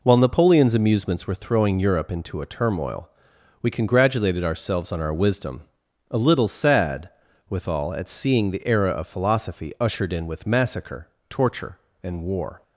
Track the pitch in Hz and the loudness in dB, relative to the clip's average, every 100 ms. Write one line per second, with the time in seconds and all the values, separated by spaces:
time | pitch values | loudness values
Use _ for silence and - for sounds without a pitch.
0 | 127 123 127 - 175 165 127 113 107 107 | 6 6 6 4 6 6 6 4 4 2
1 | 98 87 - 92 - 113 104 95 98 87 | 0 -4 -4 -8 -2 2 2 2 2 0
2 | 76 85 82 - 73 - 117 92 67 50 | -2 -6 -6 -10 -10 -4 -2 -2 -4 -8
3 | - _ _ _ _ _ 123 - 110 123 | -12 _ _ _ _ _ -4 -2 2 4
4 | 131 127 101 87 87 82 - 90 85 85 | 4 2 0 0 -2 -4 -4 -4 -4 -4
5 | 78 80 101 98 76 64 - _ _ _ | -4 0 0 0 -8 -10 -16 _ _ _
6 | _ 117 127 156 110 - 147 131 78 69 | _ -2 2 2 0 0 2 2 2 -4
7 | 85 _ _ _ _ 95 - 78 73 78 | -12 _ _ _ _ -6 -4 -4 -4 -6
8 | 90 - 135 123 101 92 - 110 95 80 | -8 -6 0 2 2 -2 0 2 2 -2
9 | 87 95 95 110 - - 78 - 117 - | -6 -4 -2 -2 -4 -10 -12 -4 -4 -2
10 | 92 85 82 80 104 120 123 95 - 62 | -4 -4 -6 -8 -2 0 0 -6 -10 -14
11 | - _ _ - 127 - - 90 _ _ | -14 _ _ -2 -2 -2 -14 -16 _ _
12 | 90 87 85 95 73 90 _ | -8 -6 -4 -4 -6 -10 _